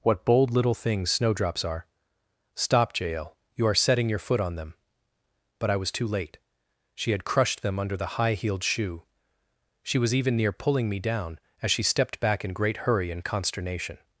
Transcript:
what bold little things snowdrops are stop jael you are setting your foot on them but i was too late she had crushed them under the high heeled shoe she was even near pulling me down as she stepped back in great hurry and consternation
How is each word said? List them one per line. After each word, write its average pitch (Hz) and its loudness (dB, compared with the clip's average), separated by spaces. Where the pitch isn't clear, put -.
what 107 2
bold 127 6
little 120 2
things 101 -2
snowdrops 104 0
are 82 -6
stop - 2
jael 82 -4
you 113 2
are 104 4
setting 120 2
your 107 -2
foot 117 0
on 90 -2
them 80 -10
but 110 0
i 101 2
was 95 -4
too 120 -4
late 101 -4
she - -2
had 98 0
crushed - 2
them 98 -2
under 98 -2
the 92 -6
high 113 2
heeled 98 -2
shoe 90 -4
she - 0
was 120 2
even 127 2
near 107 2
pulling 135 0
me 101 -2
down 95 -2
as 110 -2
she - 0
stepped - 0
back 107 0
in 98 -4
great 104 0
hurry 95 0
and 87 -6
consternation 90 -6